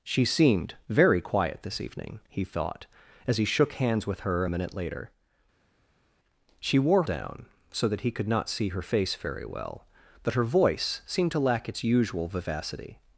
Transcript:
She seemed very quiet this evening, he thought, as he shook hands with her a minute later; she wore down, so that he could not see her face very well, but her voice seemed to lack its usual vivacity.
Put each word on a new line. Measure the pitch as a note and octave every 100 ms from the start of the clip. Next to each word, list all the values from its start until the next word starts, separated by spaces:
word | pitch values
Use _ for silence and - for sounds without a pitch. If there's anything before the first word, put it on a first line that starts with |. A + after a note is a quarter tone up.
She | - -
seemed | A#2+ - D3+ F#2+ - - -
very | A2+ F3+ F#2
quiet | - G2+ E2+ -
this | G2 -
evening, | - - G1+ A2 _
he | -
thought, | F#2 E2 D#2+ - - - - - -
as | G#2+
he |
shook | G#2+ - C#3+
hands | - B2+ A2 G2+
with | F#2+
her | G2 F2
a | F2+
minute | F2 F2+
later; | G2 E2+ - - _ _ _ _ _ _ _ _ _ _ _ _ _ _ _
she | - C3+
wore | C#3 G3
down, | D#3 D2+ G1+ - - _ _
so | - A2
that | G2+
he | B2
could | - G#2+
not | A2+ -
see | - G#2
her | F2+
face | F2+ A2+ F#2+
very | - - -
well, | - - G1+ G1+ _ _ - -
but | -
her | B2+
voice | A#2 E3+ C#3 D#2+ - - -
seemed | - F3
to | D#3+
lack | C3+ A#2 -
its | -
usual | A#2 B2 A2 F2+ E2+
vivacity. | F#2 E2+ D#2 - - - - _